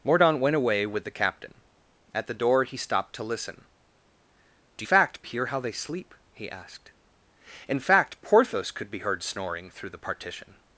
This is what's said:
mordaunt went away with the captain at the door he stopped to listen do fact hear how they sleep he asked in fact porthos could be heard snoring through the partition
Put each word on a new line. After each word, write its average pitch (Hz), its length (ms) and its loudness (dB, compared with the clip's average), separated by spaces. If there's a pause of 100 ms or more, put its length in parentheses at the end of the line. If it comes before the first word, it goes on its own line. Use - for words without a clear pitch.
mordaunt 160 360 6
went 139 160 4
away 110 300 4
with 104 180 -4
the 104 80 -8
captain - 440 -2 (580)
at 110 140 -4
the 120 60 -8
door 120 300 4
he 123 140 -8
stopped - 380 -2
to 117 80 -8
listen - 420 -8 (1080)
do 110 100 -10
fact 175 420 2
hear 120 240 -4
how 135 120 -4
they 123 120 -4
sleep - 420 -10 (180)
he - 200 -12
asked - 400 -18 (760)
in 139 120 0
fact - 420 2
porthos 208 500 4
could 104 200 -10
be 101 80 -8
heard 95 240 -4
snoring 90 480 -8
through - 180 -12
the 87 80 -12
partition - 600 -10 (200)